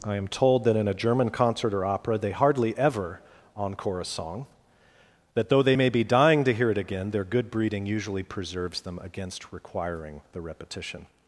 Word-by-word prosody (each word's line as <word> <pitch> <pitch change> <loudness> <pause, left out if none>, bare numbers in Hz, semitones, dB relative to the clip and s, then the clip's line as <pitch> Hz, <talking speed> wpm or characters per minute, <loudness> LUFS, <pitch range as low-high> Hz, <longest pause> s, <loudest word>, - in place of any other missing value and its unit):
I 105 -2 -4
am 100 -1 -4
told 130 +4 +3
that 115 -2 +4
in 110 -1 +1
a 100 - +1
German 115 +5 +1
concert 115 -2 0
or 95 -1 -1
opera, 100 +3 -1
they 105 -1 -3
hardly 125 -1 +2
ever 100 - -1 0.3
encore 100 -2 -5
a - - -8
song; 105 - -8 0.9
that 115 -1 0
though 135 0 +6
they 135 -1 +5
may 130 -1 +4
be 120 -2 +2
dying 145 +5 +6
to 130 -2 +3
hear 120 0 +2
it 105 - -1
again, 95 +1 -5
their 105 -2 -2
good 120 +5 -1
breeding 110 -3 -2
usually 100 -2 -4
preserves 90 -2 -7
them 90 -1 -11
against 95 0 -11
requiring 80 -4 -8
the 90 - -10
repetition. 80 -2 -11
105 Hz, 190 wpm, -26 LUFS, 95-120 Hz, 0.9 s, though